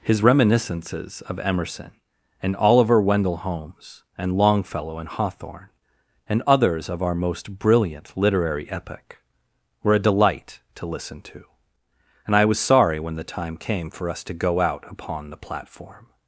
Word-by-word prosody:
His 110 -1 +1
reminiscences 115 -7 +2
of - - -7
Emerson, 90 -3 -4 0.5
and 95 +1 -2
Oliver 115 +2 +6
Wendell 100 -3 +1
Holmes, 85 -2 -10
and 90 +1 -3
Longfellow, 95 -6 +1
and 80 0 -10
Hawthorne, - - -7 0.6
and 110 +2 +1
others 120 - +4
of 90 +1 -5
our 90 -1 0
most 90 +3 -5
brilliant 105 -9 +1
literary 90 -7 0
epoch, - - -11 0.7
were 105 0 +4
a - - +4
delight 100 -2 +1
to - - -10
listen - - -9
to, - - -17 0.8
and 105 - -2
I 105 0 +7
was 110 0 +2
sorry 120 -13 +5
when 80 +1 -7
the 80 - -8
time 80 -2 -8
came 85 -4 -5
for 90 -2 -6
us 85 - -7
to - - -9
go 90 +1 0
out - - -1
upon 75 -1 -10
the 75 - -14
platform. - - -13
95 Hz, 155 wpm, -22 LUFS, 85-105 Hz, 0.8 s, I